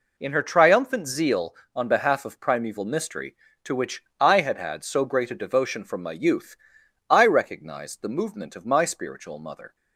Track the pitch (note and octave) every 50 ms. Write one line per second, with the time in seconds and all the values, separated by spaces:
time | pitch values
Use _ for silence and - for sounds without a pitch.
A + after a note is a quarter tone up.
0 | _ _ _ _ - C#3 C#3+ D3+ C#3 - - F3+ D#3+ E3 F#3+ A#3+ C4+ - - A#3
1 | E3 C3 C3 D3 E3 C#3+ A2 F#2 E2+ E2+ _ - _ _ _ C3 B2 A2+ A#2 G#2+
2 | - C#3+ C#3 - - A2+ - _ - - B2+ A#2 A#2 A2 G2+ G#2 G2+ G#2+ C#3 D#3+
3 | D3+ - - D2+ C2+ C#3 _ _ _ _ _ _ _ - C#3 B2+ C3 B2+ - -
4 | _ _ _ _ C3+ D#3 G3 G3+ D3+ C3+ A2+ G2 F2+ D#2+ D2+ E2 - - - C#3+
5 | C3+ B2 C3+ B2+ B2 A#2 A#2+ G2 G#2+ F2+ - C3 C3 - - A#2 G2 - A#2 F#2
6 | F2 E2 E2 E2+ C3 E3+ C3+ - - - - _ _ _ _ _ _ _ _ _
7 | _ _ D#3 G3 A#3+ A3+ D#3+ B2 G#2+ - F#2 D2+ D2+ D#2 D2 C#2+ D2 D2 - _
8 | - G#2+ A#2+ D#3+ A3 G#3+ - G#2+ E2+ C#2+ - F#2 E2+ A2+ C3+ D3+ E3+ - - _
9 | F2 C#2+ C2+ - - - D2+ D2+ D#2 D#2 D2 - - - _ _ _ _ _